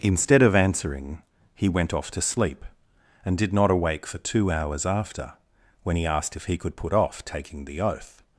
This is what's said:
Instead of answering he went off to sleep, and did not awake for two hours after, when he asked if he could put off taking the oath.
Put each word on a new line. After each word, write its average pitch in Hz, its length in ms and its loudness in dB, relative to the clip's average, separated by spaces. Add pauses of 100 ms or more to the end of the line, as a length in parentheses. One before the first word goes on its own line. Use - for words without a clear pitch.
Instead 110 380 6
of 107 140 8
answering 80 640 0 (320)
he 101 160 0
went 85 240 0
off 71 160 -4
to - 140 -6
sleep, 87 420 -2 (580)
and 95 140 -2
did 98 160 0
not 101 160 4
awake 85 380 0
for - 100 -12
two 101 320 0
hours 76 340 -2
after, 98 500 -4 (500)
when 85 120 -2
he 85 120 0
asked 78 300 -2
if - 100 -12
he 90 100 0
could - 180 -6
put 82 200 -6
off 101 280 0
taking 76 440 -10
the 73 160 -8
oath. - 400 -6 (160)